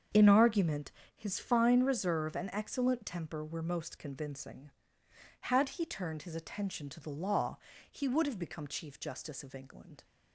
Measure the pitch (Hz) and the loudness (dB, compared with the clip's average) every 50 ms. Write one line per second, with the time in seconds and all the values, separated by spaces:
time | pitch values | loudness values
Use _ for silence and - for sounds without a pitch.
0 | _ _ - 214 214 208 202 214 226 240 - 214 180 160 151 147 147 - _ - | _ _ 6 8 10 10 10 10 8 6 6 4 2 2 0 -2 -4 -8 _ -20
1 | - - _ _ - 202 - - - - 247 233 233 240 247 247 254 269 262 208 | -20 -20 _ _ -8 -8 -6 -8 -2 0 2 4 6 6 6 4 4 2 0 0
2 | - 180 165 160 156 156 151 147 143 156 - 208 208 - - 262 247 247 254 247 | 0 0 0 0 -2 -2 -4 -6 -6 -4 -6 -6 -6 -4 -4 0 0 0 0 -2
3 | - - - 175 160 156 165 151 156 156 160 165 160 170 175 170 156 - - _ | -4 -8 -6 -6 -6 -6 -6 -6 -6 -6 -6 -6 -4 -2 -2 -4 -4 -8 -14 _
4 | - 143 135 135 151 147 143 - - - - 127 139 143 _ _ _ _ _ _ | -10 -10 -6 -6 -6 -6 -6 -10 -12 -14 -14 -14 -16 -18 _ _ _ _ _ _
5 | _ _ - - - - - _ - - 247 254 285 277 - - 330 - - - | _ _ -20 -20 -20 -20 -20 _ -4 2 2 2 2 2 -2 -6 -6 -6 -4 -6
6 | 190 160 160 151 - 175 160 165 - - - - 202 190 - - 147 143 - 151 | -6 -6 -6 -6 -8 -6 -8 -8 -8 -8 -6 -4 -4 -4 -4 -8 -10 -10 -10 -10
7 | - 156 143 151 170 202 208 151 123 123 131 _ - - - - - _ _ - | -8 -8 -6 -4 -2 0 2 2 0 0 -4 _ -20 -20 -20 -20 -20 _ _ -4
8 | 277 269 247 302 320 285 240 185 180 - - - 151 139 - - - 147 - - | -2 0 2 2 0 0 -2 -4 -6 -6 -6 -8 -8 -8 -8 -8 -8 -10 -12 -8
9 | - 147 127 - - - 139 - - 131 - 131 135 135 - - - 170 147 - | -8 -8 -8 -8 -10 -10 -10 -10 -12 -10 -10 -12 -12 -12 -16 -18 -16 -16 -18 -20
10 | - _ _ _ _ _ | -20 _ _ _ _ _